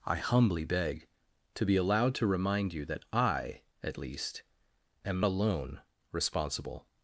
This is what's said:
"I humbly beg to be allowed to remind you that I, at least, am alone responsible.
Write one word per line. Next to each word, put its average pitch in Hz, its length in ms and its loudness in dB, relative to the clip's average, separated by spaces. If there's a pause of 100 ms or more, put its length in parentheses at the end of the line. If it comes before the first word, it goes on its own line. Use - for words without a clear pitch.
"I 92 100 0
humbly 90 500 4
beg 80 420 -2 (480)
to 110 100 0
be 98 100 6
allowed 104 400 4
to 113 120 0
remind 98 460 0
you 76 120 -4
that 80 260 -6
I, 95 500 -2 (220)
at - 140 -6
least, - 460 -8 (640)
am 95 200 0
alone 92 560 0 (320)
responsible. 71 760 -4 (180)